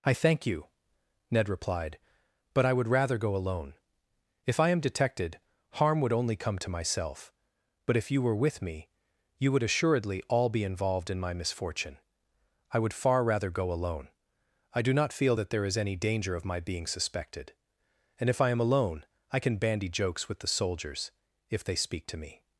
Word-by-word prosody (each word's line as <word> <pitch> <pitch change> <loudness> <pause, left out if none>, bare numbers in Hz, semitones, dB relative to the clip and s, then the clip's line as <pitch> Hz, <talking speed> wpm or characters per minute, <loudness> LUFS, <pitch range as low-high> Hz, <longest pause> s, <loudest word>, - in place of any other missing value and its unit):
"I 135 - +5
thank 160 +4 +3
you," - - -3 0.6
Ned 110 -3 +3
replied, 85 -5 -4 0.5
"but 130 - +5
I 130 - +5
would 125 -2 +2
rather 130 +1 +4
go 110 -3 -1
alone. 95 -7 -4 0.7
If 125 -2 0
I 160 +1 +7
am 175 0 +4
detected 130 - -1 0.4
harm 155 0 +4
would 125 -3 +2
only 115 -1 +2
come 105 -3 -3
to 95 - -6
myself, 85 -2 -3 0.5
but 120 - +3
if 115 +1 0
you 140 -1 +3
were 120 -3 +2
with 145 +7 +1
me 80 -3 -9 0.5
you 135 0 +3
would 135 -2 +3
assuredly 105 - +2
all 120 0 +3
be 115 -2 0
involved 95 -1 -2
in 95 - -4
my 90 -1 -3
misfortune. 85 -1 -4 0.7
I 115 - +2
would 110 -2 0
far 130 -1 +4
rather 105 -4 +1
go 90 0 -2
alone. 85 -5 -4 0.6
I 120 - +2
do 130 +3 +3
not 150 +1 +3
feel 135 -3 +3
that 110 -4 -3
there 105 -3 0
is 100 +1 0
any 100 -3 -1
danger 105 -1 -1
of 85 - -7
my 90 -2 -3
being 85 -1 -6
suspected; - - -4 0.7
and 120 - +2
if 125 - +2
I 130 -2 +6
am 120 -1 +1
alone 115 - +2 0.3
I 130 - +2
can 125 -5 0
bandy 105 -3 0
jokes 90 0 -2
with - - -7
the - - +2
soldiers 80 -6 -2 0.4
if - - -3
they - - -3
speak - - -2
to - - -7
me. 75 -3 -14
110 Hz, 190 wpm, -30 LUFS, 90-125 Hz, 0.7 s, I